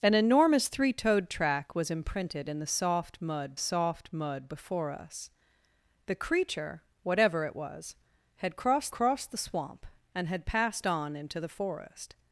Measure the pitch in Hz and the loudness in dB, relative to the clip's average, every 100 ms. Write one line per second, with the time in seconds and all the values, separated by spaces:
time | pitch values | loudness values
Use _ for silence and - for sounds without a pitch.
0 | 208 214 220 269 320 285 - - 269 - | 6 6 8 8 8 6 2 2 0 2
1 | 220 208 175 - 156 143 139 170 160 165 | 4 4 2 0 0 0 -2 -4 -2 -2
2 | 156 202 180 147 143 151 151 - 180 175 | -4 -4 -4 -6 -6 -6 -4 -2 0 0
3 | 165 - 160 151 139 135 - 175 170 160 | -2 -8 -4 -4 -6 -6 -2 0 0 -2
4 | - 160 151 139 131 147 - 180 151 143 | -8 -6 -4 -4 -8 -12 -4 -4 -2 -6
5 | 156 - - _ _ _ _ _ _ _ | -12 -14 -16 _ _ _ _ _ _ _
6 | - 185 - 349 370 - 151 160 _ _ | -6 -6 0 0 0 -4 -8 -12 _ _
7 | 180 180 220 165 156 - 147 151 - - | -2 4 4 2 -4 -6 -10 -10 -14 -18
8 | _ _ _ _ 185 - 247 277 - - | _ _ _ _ -6 -2 2 2 0 0
9 | 240 269 - - - 175 143 - - _ | 2 2 -4 -8 -6 -6 -6 -12 -18 _
10 | _ 185 170 180 - 220 226 - 196 165 | _ -6 -4 -4 -2 0 -2 -2 -2 -2
11 | 147 147 147 170 156 - 196 156 - - | -4 -8 -8 -8 -8 -6 -6 -6 -12 -16
12 | - - _ | -18 -18 _